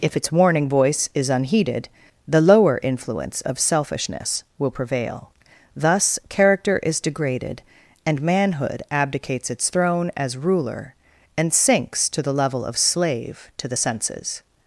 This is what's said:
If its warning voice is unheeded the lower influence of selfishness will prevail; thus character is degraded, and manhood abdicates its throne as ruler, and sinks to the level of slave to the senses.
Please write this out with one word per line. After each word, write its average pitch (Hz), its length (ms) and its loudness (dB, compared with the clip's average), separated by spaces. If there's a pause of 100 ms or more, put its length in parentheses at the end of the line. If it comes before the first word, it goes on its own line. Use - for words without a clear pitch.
If 151 160 -2
its - 140 -4
warning 160 360 4
voice 139 460 2
is 135 160 -2
unheeded 131 580 0 (400)
the 160 140 4
lower 185 400 6
influence 120 600 -4
of - 180 -6
selfishness - 840 -2 (140)
will 139 140 -2
prevail; 123 600 -6 (440)
thus 160 440 0 (100)
character 196 500 2
is 160 200 -2
degraded, 139 640 -4 (440)
and 147 160 0
manhood 170 680 0
abdicates 139 600 -4
its - 200 -4
throne 175 460 0
as 131 220 -6
ruler, 156 560 -2 (420)
and 160 180 0
sinks - 560 2
to - 120 -4
the 139 120 -2
level 135 320 0
of 117 120 -6
slave 147 800 -2
to - 100 -8
the 123 100 -4
senses. - 680 -4 (240)